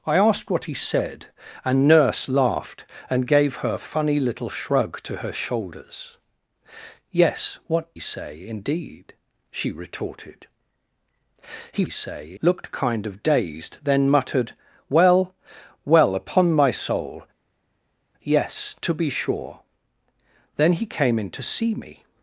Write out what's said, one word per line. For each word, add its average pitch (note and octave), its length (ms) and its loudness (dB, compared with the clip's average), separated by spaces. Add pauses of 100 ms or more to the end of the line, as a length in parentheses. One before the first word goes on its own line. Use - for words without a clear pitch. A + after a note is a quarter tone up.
I D#3+ 120 2
asked G#3 320 2
what F3 160 -2
he D3+ 80 -6
said, E2 540 -4 (360)
and C3+ 240 4
Nurse D3+ 400 6
laughed B2 580 -2 (240)
and B2+ 180 0
gave D3 300 2
her G#2+ 200 -2
funny D3+ 420 -2
little B2 300 -2
shrug A#2+ 540 -2
to - 140 -6
her G2+ 140 -6
shoulders. - 880 -8 (960)
"Yes, - 560 0
what - 320 -4
say, E2 480 -10
indeed?" G#2+ 680 -6 (360)
she - 220 -4
retorted. E2 760 -10 (1300)
"He G3 160 0
say, D#2+ 520 -10
looked F3+ 300 0
kind A2+ 340 -2
of G2 160 -8
dazed, F2+ 640 0
then C#3 260 4
muttered: C3 440 2 (360)
'Well, F3+ 460 4 (500)
well, C#3 300 6
upon F3 380 2
my C#3 180 4
soul! D#2 540 -4 (960)
Yes, - 600 -2
to E3 120 -2
be D#3 140 -2
sure!'" D#2+ 520 -4 (1000)
Then E3+ 160 4
he G#3 240 -4
came A#2+ 200 2
in G#2 120 -4
to - 120 -10
see A3+ 320 -2
me. D#2+ 300 -12 (180)